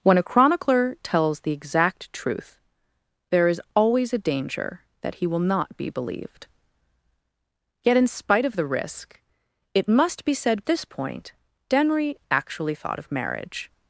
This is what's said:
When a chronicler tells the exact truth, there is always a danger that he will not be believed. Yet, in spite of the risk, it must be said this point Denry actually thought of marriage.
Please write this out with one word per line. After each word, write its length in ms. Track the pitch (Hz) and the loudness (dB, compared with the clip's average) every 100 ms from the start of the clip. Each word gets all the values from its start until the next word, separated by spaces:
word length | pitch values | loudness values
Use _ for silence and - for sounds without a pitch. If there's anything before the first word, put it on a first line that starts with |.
When 140 | 190 185 | 6 4
a 60 | |
chronicler 720 | - 240 269 247 - 254 254 - | 4 4 6 4 2 0 0 -6
tells 380 | - 165 156 151 | -2 0 2 0
the 100 | 156 | -4
exact 600 | 147 147 165 175 - - | -6 -2 2 2 0 -16
truth, 480 | - - - - _ _ _ _ _ _ _ _ | -8 -6 -6 -8 _ _ _ _ _ _ _ _
there 180 | 180 175 | 2 2
is 140 | 170 - | 0 0
always 380 | 214 220 247 247 | 2 2 2 0
a 120 | 233 | -2
danger 560 | 165 139 - - 50 185 _ _ | -2 -2 -4 -6 -8 -10 _ _
that 140 | - | -10
he 120 | - 175 | -4 -2
will 160 | 170 | 0
not 340 | 180 190 - - | 0 0 -4 -6
be 140 | - | -8
believed. 560 | - 123 - - _ - _ _ _ _ _ _ _ _ _ _ _ _ _ | -6 -6 -8 -12 _ -20 _ _ _ _ _ _ _ _ _ _ _ _ _
Yet, 140 | 233 247 | 2 4
in 100 | 254 | 2
spite 380 | - - 208 | -2 0 0
of 100 | 262 | 2
the 100 | 196 | -2
risk, 560 | 143 135 - - - - _ _ _ _ _ | -2 -4 -4 -12 -20 -20 _ _ _ _ _
it 120 | 190 190 | -2 2
must 380 | 233 349 - | 4 2 0
be 80 | - | -4
said 320 | 277 247 214 - | -2 -2 -2 -2
this 180 | 330 | -4
point 480 | - - 135 - - _ _ _ _ | -4 -8 -8 -8 -16 _ _ _ _
Denry 480 | 262 302 311 294 - _ | 0 2 0 -4 -6 _
actually 460 | 139 - - 156 | -2 -2 -6 -6
thought 240 | 151 - - | -6 -8 -8
of 120 | - | -6
marriage. 600 | 139 101 58 - - - _ | -6 -4 -8 -10 -14 -14 _